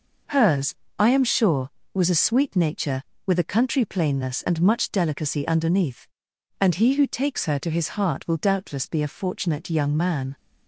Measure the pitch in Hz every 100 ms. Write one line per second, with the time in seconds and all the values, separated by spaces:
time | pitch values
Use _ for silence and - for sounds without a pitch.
0 | _ _ - 277 208 139 143 - - -
1 | 220 269 262 - 208 139 131 _ - 190
2 | 175 170 - 247 285 180 160 - 147 131
3 | - - - 175 - 208 254 277 233 190
4 | 156 139 131 127 - 160 180 233 - 196
5 | 165 147 151 147 - 165 160 190 156 -
6 | - _ _ _ _ _ 190 165 233 277
7 | 269 - 277 - - 143 170 160 160 -
8 | 190 139 - 160 196 196 - 139 - 156
9 | 147 - 185 - 180 147 - 160 143 151
10 | 180 151 131 139 _ _